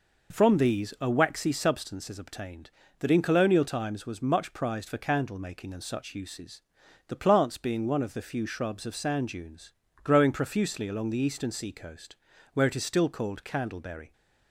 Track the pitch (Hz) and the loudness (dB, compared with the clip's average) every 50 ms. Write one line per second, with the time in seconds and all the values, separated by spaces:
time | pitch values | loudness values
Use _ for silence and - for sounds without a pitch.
0 | _ _ _ _ _ _ - - 208 233 220 156 135 123 110 101 104 101 - _ | _ _ _ _ _ _ 2 6 6 6 8 6 6 4 4 0 -2 -6 -6 _
1 | 135 127 120 131 165 - 147 - - 160 143 - - 175 143 - - - 101 95 | -2 0 4 4 4 2 2 -4 -2 -2 -2 2 2 2 2 0 -6 -10 -12 -12
2 | - - 101 98 95 - - - 101 92 87 82 78 - _ _ _ _ _ _ | -10 -12 -12 -12 -14 -14 -12 -12 -10 -10 -12 -14 -18 -20 _ _ _ _ _ _
3 | - 131 156 175 170 - 160 170 185 196 190 165 143 - - 120 110 107 104 104 | 2 4 4 4 4 4 4 4 6 6 6 4 4 2 -2 -4 -4 -4 -6 -6
4 | - 120 110 101 127 131 160 196 - - _ - 139 120 113 110 - - - 110 | -8 -10 -8 -4 0 0 0 0 0 -4 _ -4 -4 -4 -4 -4 -6 -8 -10 -8
5 | - - 147 143 135 107 101 95 95 90 90 - - 95 95 87 - - 113 - | -2 0 0 0 0 -4 -6 -10 -10 -10 -10 -12 -12 -12 -12 -12 -8 -8 -8 -8
6 | - - - 101 95 - - - 85 - - - _ _ _ _ _ _ _ _ | -8 -10 -10 -10 -10 -10 -14 -16 -16 -18 -18 -20 _ _ _ _ _ _ _ _
7 | _ - 139 - - 180 208 202 147 120 - - - 123 117 113 110 117 143 147 | _ -12 -12 0 4 4 6 6 4 2 -4 -6 -4 -4 -2 -2 -2 0 0 0
8 | 127 - - 117 - - - 120 110 107 - - 127 110 104 107 - 120 - - | -2 -2 -6 -10 -10 -6 -4 -4 -4 -4 -4 -6 -6 -6 -6 -8 -10 -10 -10 -6
9 | - 147 147 143 127 110 - 90 82 80 78 78 - - _ _ _ _ _ _ | -4 -2 -2 -2 -2 -4 -6 -10 -12 -14 -16 -20 -20 -20 _ _ _ _ _ _
10 | _ - 147 147 143 135 131 - 139 - - 208 208 180 - - 110 98 101 107 | _ 6 8 8 8 6 4 0 -4 0 0 0 0 0 -2 -6 -6 -4 -4 -4
11 | 110 113 113 123 135 139 139 - - 120 104 - 120 101 - - - 82 80 - | -2 -2 0 0 0 -2 -2 -2 -6 -6 -4 -6 -8 -10 -10 -12 -16 -16 -16 -16
12 | - - - _ _ _ _ - _ _ _ 139 135 131 - 131 - - - 180 | -20 -20 -20 _ _ _ _ -20 _ _ _ 2 2 2 2 -2 -6 0 2 2
13 | 170 147 - - 120 101 98 - _ - - 139 127 110 92 90 82 90 85 80 | 2 2 0 -4 -4 -4 -4 -8 _ -6 -4 -4 -4 -4 -8 -10 -10 -10 -12 -12
14 | 78 - _ _ _ _ _ _ _ _ | -14 -18 _ _ _ _ _ _ _ _